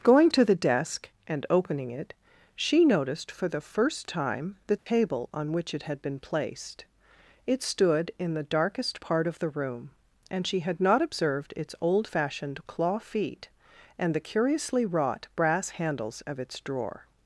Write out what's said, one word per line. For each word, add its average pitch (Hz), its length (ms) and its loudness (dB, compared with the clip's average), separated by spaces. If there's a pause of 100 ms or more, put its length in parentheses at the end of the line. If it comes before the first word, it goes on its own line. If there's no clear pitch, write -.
Going 285 280 8
to 262 120 6
the 202 120 6
desk, 139 560 0 (160)
and 147 240 -4
opening 147 400 0
it, 127 240 -10 (400)
she 330 300 4
noticed 156 440 2
for - 180 -6
the 151 140 -4
first - 460 -2
time 143 480 -4 (100)
the 208 100 2
table 196 560 0
on 151 200 -4
which 165 240 -4
it 147 80 -8
had 143 180 -6
been 139 180 -6
placed. - 640 -6 (600)
It 262 160 0
stood 170 560 2
in 170 160 -4
the 156 80 -2
darkest 165 600 -2
part 165 260 0
of 165 120 -6
the 165 100 -2
room, 135 420 -6 (400)
and 185 160 -4
she 190 140 -2
had 165 180 -4
not 196 220 4
observed 147 560 -2
its - 240 -8
old 190 260 2
fashioned 143 600 -4
claw 180 320 -2
feet - 500 -6 (480)
and 165 180 0
the 151 60 0
curiously 247 640 0
wrought 160 500 -2
brass 165 360 2
handles 135 560 -4
of 143 120 -6
its - 220 -8
drawer. 127 460 -6 (180)